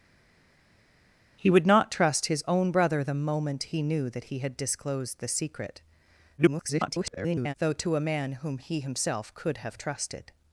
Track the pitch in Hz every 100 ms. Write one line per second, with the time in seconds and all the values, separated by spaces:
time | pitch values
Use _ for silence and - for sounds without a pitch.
0 | _ _ _ _ _ _ _ _ _ _
1 | _ _ _ _ 196 180 170 208 - -
2 | 165 139 - 156 - 180 185 175 175 151
3 | 139 143 151 151 151 139 - 160 147 160
4 | 127 120 - 135 135 123 135 - 143 135
5 | 127 - 123 - 156 - 107 - _ _
6 | _ _ _ - 156 151 - 147 165 170
7 | - - 165 165 131 139 156 156 180 156
8 | 156 151 135 131 156 135 - 165 131 127
9 | 165 117 - - 160 143 117 - - 143
10 | - 67 - _ _